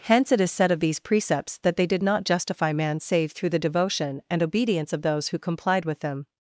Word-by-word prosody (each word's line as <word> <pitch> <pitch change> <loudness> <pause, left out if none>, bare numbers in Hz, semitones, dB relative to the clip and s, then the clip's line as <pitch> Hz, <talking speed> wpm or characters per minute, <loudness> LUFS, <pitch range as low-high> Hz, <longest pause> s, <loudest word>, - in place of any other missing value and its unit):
Hence 240 +4 +4
it 250 - +5
is 180 -2 +2
said 185 -2 +3
of 175 - +2
these 155 -2 0
precepts 215 0 -1
that 180 -2 +2
they 185 - +3
did 190 +1 0
not 200 +1 +1
justify 175 -3 0
man 155 0 -2
save 160 -3 0
through 180 - -3
the 170 -1 +1
devotion 160 -4 -1
and 170 -1 0
obedience 170 -3 0
of 155 - -3
those 150 -2 0
who 170 - -4
complied 180 +1 -1
with 155 -1 -4
them. 140 -2 -6
170 Hz, 230 wpm, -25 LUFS, 155-190 Hz, -, it